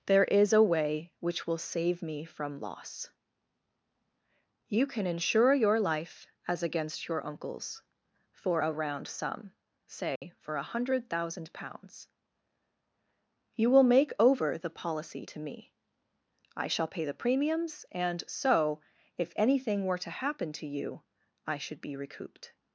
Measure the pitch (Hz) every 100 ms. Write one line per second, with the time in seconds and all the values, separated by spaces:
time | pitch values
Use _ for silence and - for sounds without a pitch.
0 | - 196 196 202 208 214 214 160 151 156
1 | 170 _ 170 170 - 165 - 170 170 175
2 | 160 151 165 - 147 143 104 - - -
3 | - _ _ _ _ _ _ _ _ _
4 | _ _ _ _ _ _ _ 214 269 240
5 | 185 170 - 220 247 277 208 220 185 156
6 | 165 - - _ - 175 165 165 156 -
7 | - 160 147 156 139 - - - _ _
8 | _ _ _ _ - 170 156 151 151 143
9 | - - 147 - 196 _ _ _ _ -
10 | 170 135 165 _ - 151 156 233 247 262
11 | 247 170 170 170 160 - 139 - 175 -
12 | - _ _ _ _ _ _ _ _ _
13 | _ _ _ _ _ - 233 269 254 247
14 | 294 - 233 269 151 147 165 - 175 156
15 | - 143 - 156 151 - - _ _ _
16 | _ _ _ _ _ - 117 - 160 -
17 | 151 - 240 269 294 320 330 - - 180
18 | 180 175 - - 269 175 151 151 _ _
19 | _ - 175 - 226 277 262 202 190 180
20 | 170 170 277 302 160 151 147 143 - 160
21 | _ _ _ _ - 143 - 151 156 139
22 | 139 - - - - _ _